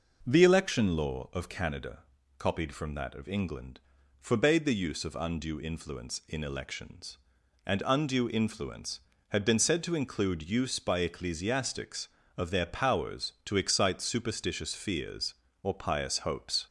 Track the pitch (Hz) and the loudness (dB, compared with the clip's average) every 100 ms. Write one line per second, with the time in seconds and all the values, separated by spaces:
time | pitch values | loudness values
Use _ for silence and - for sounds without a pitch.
0 | _ _ - 151 180 190 190 - 101 82 | _ _ 4 10 10 10 6 2 2 2
1 | 71 64 62 90 85 - 85 69 64 - | 0 -4 -4 -6 -6 -4 -4 -2 -8 -12
2 | _ _ _ _ - 87 80 - 80 71 | _ _ _ _ -2 0 -6 -6 -8 -6
3 | 64 60 69 101 92 67 65 - _ _ | -8 -8 -4 -2 -2 -4 -10 -18 _ _
4 | _ _ - 117 147 165 147 107 85 69 | _ _ -2 4 6 4 4 2 0 -2
5 | 80 69 85 82 78 76 76 82 - 65 | -6 -4 -2 -2 -4 -4 -4 -6 -6 -10
6 | 58 - - 78 73 67 65 - - - | -8 -10 -8 -6 -4 -6 -8 -12 -12 -16
7 | - - _ _ _ _ - 98 - 135 | -18 -18 _ _ _ _ -2 -2 2 2
8 | 151 131 120 110 110 - 65 58 - - | 2 2 2 2 0 0 -8 -8 -10 -12
9 | _ _ _ 104 101 113 - 170 170 170 | _ _ _ 0 4 4 4 2 2 -2
10 | 131 - 98 85 78 117 127 - - 90 | -2 0 0 0 0 -2 0 -4 -2 0
11 | 87 - 90 82 98 135 127 - - - | 0 -2 -4 -2 -2 -2 -2 -6 -8 -10
12 | - _ _ - 85 92 85 - 131 98 | -12 _ _ -6 0 0 0 0 2 2
13 | 58 50 - _ - 101 - - 98 90 | -2 -6 -10 _ -2 0 2 2 2 0
14 | - 117 113 - 90 - 80 - - 80 | -2 -2 -2 -4 -4 -4 -8 -6 -4 -4
15 | 53 50 - - _ _ 98 - - 73 | -4 -8 -8 -10 _ _ -6 -4 -2 -2
16 | 69 - 82 67 - - - | -2 -4 -4 -6 -4 -6 -4